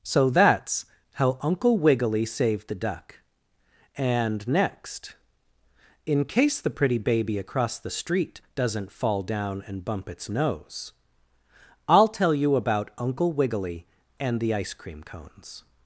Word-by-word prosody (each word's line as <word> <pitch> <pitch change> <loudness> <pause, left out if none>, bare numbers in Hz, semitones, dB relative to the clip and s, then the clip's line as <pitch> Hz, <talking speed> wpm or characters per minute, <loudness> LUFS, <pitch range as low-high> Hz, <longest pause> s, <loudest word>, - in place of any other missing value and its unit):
So 135 -4 +3
that's 125 - +4 0.3
how 130 -1 +1
Uncle 185 +10 +2
Wiggily 120 - +3
saved 110 -2 -1
the 105 - -5
duck, 95 - -7 0.8
and 120 -6 -1
next, - - -2 0.9
in 145 -2 +1
case 285 - +2
the - - -2
pretty 135 -5 +1
baby 115 -1 0
across 120 +4 -2
the - - -10
street 175 -1 -3
doesn't 110 -7 -3
fall 105 -4 -1
down 100 -1 -5
and 95 -2 -9
bump 105 -4 -6
its - - -10
nose, - - -4 0.9
I'll 215 +2 +9
tell 200 -7 +1
you 145 -1 +2
about 105 -4 0
Uncle 130 +8 -1
Wiggily 100 - -2 0.3
and 125 -4 -2
the 115 -1 0
ice 100 -3 -4
cream 75 -1 -15
cones. - - -16
120 Hz, 135 wpm, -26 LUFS, 105-145 Hz, 0.9 s, I'll